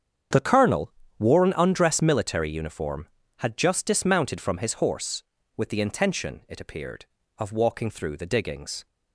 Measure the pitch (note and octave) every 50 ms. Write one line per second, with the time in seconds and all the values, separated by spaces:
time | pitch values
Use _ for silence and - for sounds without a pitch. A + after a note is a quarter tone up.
0 | _ _ _ _ _ _ - C3+ - - - C4+ C4 F#3 G#2 D2 D#2 - _ -
1 | - - _ _ G#2 A2+ C#3+ F3+ F3+ F#3 F3+ E3 F3 F#3 F#3 - F3+ E3 - -
2 | D#3+ D#3+ D3 A#2 F#2+ - - E2+ D#2+ D#2 D2+ D#2+ D#2+ D#2 - - D#2+ D2 C#2+ C#2+
3 | - _ _ _ _ _ _ _ - A#2+ A2 - - E3+ F#3 - - - G#3 -
4 | - F#3 F#3+ F3+ C#3 - G2+ F2 - - F2 F#2 A#2 A2 - - E3+ A#2+ D2+ -
5 | - - - - _ _ _ _ _ _ _ - A2 - - G#2 G#2 G#2 - -
6 | G3 G3 - - - D#2 A#1+ - _ _ - - - - - D#2 C#2+ B1+ A1 -
7 | - _ _ _ _ _ _ - A2 G2 A2 A2 A#2 A2+ - - A#2 G#2+ - -
8 | - D#2+ D2 D2 F2 F2+ - A2+ - D#2+ D2 C#2 D2+ - - - - _ _ _
9 | _ _